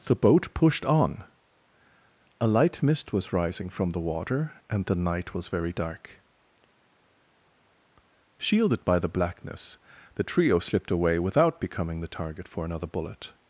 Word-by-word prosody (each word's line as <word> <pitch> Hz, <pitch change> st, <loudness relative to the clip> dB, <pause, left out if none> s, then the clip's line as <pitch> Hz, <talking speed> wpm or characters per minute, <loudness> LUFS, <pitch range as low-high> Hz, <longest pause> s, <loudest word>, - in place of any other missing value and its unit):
The -, -, +4 dB
boat -, -, +5 dB
pushed 160 Hz, -2 st, +4 dB
on. 155 Hz, 0 st, +2 dB, 1.1 s
A 115 Hz, -, +2 dB
light 145 Hz, +10 st, +4 dB
mist 145 Hz, -2 st, +1 dB
was 100 Hz, -3 st, -1 dB
rising 90 Hz, +1 st, -1 dB
from 95 Hz, -1 st, -2 dB
the 85 Hz, -, -4 dB
water 105 Hz, -, -2 dB, 0.2 s
and 100 Hz, -4 st, -2 dB
the 100 Hz, -, +2 dB
night 90 Hz, 0 st, -3 dB
was 90 Hz, -, -5 dB
very 85 Hz, -2 st, -3 dB
dark. 80 Hz, -2 st, -8 dB, 2.1 s
Shielded 215 Hz, 0 st, +2 dB
by 90 Hz, -1 st, +3 dB
the 90 Hz, -, -1 dB
blackness, 90 Hz, +1 st, -5 dB, 0.4 s
the -, -, -1 dB
trio -, -, +3 dB
slipped -, -, -1 dB
away 85 Hz, -1 st, +2 dB
without 95 Hz, -, +3 dB
becoming 85 Hz, -2 st, -4 dB
the 85 Hz, -, -6 dB
target 80 Hz, -1 st, -9 dB
for 85 Hz, -, -7 dB
another 80 Hz, -1 st, -6 dB
bullet. -, -, -8 dB
90 Hz, 145 wpm, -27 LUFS, 85-115 Hz, 2.1 s, boat